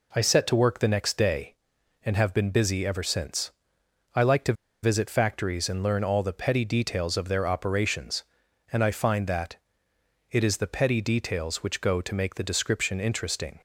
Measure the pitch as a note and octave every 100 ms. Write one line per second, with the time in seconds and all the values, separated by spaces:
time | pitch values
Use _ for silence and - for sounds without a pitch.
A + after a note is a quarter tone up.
0 | _ A#2+ - D#3 - A#2 A#2+ - A2+ G#2
1 | - - G#2 D2 - _ _ _ _ _
2 | - G2+ G#2+ G#2+ G2+ A2+ G#2 F#2+ G2 F#2+
3 | F2+ G2 C#2+ - - _ _ _ _ _
4 | _ - B2 C#3 - A#2 _ _ A2+ G#2+
5 | G2+ - A2 - G2 F2+ - F#2 G2+ G2+
6 | G2 G2+ F#2+ - - B2+ A2 A#2 A#2 F#2+
7 | F2 G2 F2+ F#2+ F2+ F#2 G2 G2 G#2+ -
8 | B1 - _ _ _ _ _ A#2 G#2+ -
9 | A#2 G#2 F#2+ F2 E2+ - _ _ _ _
10 | _ _ _ B2 A2 F#2+ G2 - C3+ A#2
11 | G#2 A#2 - F2+ D#2+ - F#2+ - G#2 F2+
12 | - G2 F#2+ - G2 F#2+ - A2 - F#2+
13 | A2 G#2+ F2+ - D2 -